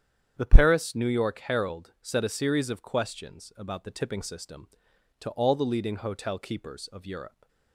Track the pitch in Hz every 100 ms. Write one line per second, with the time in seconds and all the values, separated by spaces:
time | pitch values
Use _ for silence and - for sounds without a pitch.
0 | _ _ _ - 123 - 151 165 - 113
1 | 120 120 110 - - 123 95 85 87 _
2 | - 123 110 - 139 147 127 107 - 123
3 | 110 - - 98 - - 98 95 - -
4 | - 101 - 85 - 71 - _ _ _
5 | _ _ - - 120 143 131 120 107 104
6 | 113 98 - 95 - 107 - 65 - 95
7 | 90 90 62 _ _ _ _